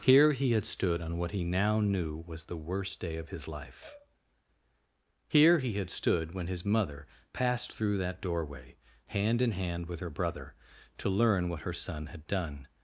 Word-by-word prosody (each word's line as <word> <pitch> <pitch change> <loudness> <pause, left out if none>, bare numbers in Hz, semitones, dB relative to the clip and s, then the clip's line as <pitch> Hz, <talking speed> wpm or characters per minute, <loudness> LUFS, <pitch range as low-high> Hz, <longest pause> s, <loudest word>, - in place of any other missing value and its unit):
Here 140 +3 +9
he 135 -3 +1
had 110 -3 +2
stood 85 -3 +2
on 85 0 -4
what 85 0 -1
he 95 0 -2
now 100 +5 +2
knew 90 -6 0
was 80 -2 -8
the 85 - -6
worst 95 +5 -3
day 80 -3 -4
of 80 0 -7
his 80 -2 -7
life; 75 - -10 1.3
here 160 +2 +8
he 130 -7 -2
had 100 -4 -2
stood 80 -1 +2
when 90 -2 -4
his 90 -2 -3
mother 95 -9 0 0.3
passed 125 -1 0
through 105 -2 0
that 90 -1 -3
doorway, 75 -8 -4 0.3
hand 110 +4 +1
in 120 -2 +3
hand 85 -3 -3
with 85 -2 -6
her 90 - -4
brother, 75 - -4 0.4
to - - -1
learn 95 -3 +3
what 85 -3 -4
her - - -4
son 75 0 -3
had 80 0 -12
done. 75 -8 -3
90 Hz, 185 wpm, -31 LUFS, 80-105 Hz, 1.3 s, Here